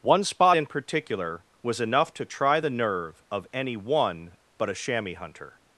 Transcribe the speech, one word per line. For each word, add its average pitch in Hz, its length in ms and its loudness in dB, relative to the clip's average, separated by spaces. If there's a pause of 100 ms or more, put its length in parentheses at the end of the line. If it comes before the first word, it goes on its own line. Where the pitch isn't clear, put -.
One 165 200 6
spot 180 340 6
in 160 140 4
particular 101 800 -4 (160)
was 117 180 -2
enough 123 340 2
to 160 120 -8
try 143 340 2
the 156 100 -2
nerve 101 640 -4
of 98 240 -6
any 127 220 -6
one 98 560 -2 (260)
but 107 100 0
a 98 60 -4
chamois 107 400 -4
hunter. 78 460 -16 (180)